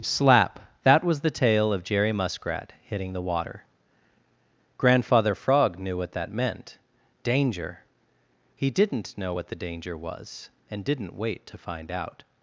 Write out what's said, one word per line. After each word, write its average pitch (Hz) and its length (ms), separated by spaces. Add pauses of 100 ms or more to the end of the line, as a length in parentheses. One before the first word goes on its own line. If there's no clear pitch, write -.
Slap! 127 580 (240)
That 139 200
was 165 160
the 156 100
tail 110 420
of 95 120
Jerry 104 280
Muskrat 90 640 (100)
hitting 95 300
the 92 80
water. 87 420 (1120)
Grandfather 120 580
Frog 131 420
knew 92 180
what 90 180
that 90 180
meant 107 460 (460)
danger! 113 560 (760)
He 135 140
didn't 143 480
know 92 160
what 90 180
the - 60
danger 85 420
was, - 540 (200)
and 101 140
didn't 127 320
wait 104 300
to - 100
find 82 340
out. 90 320 (200)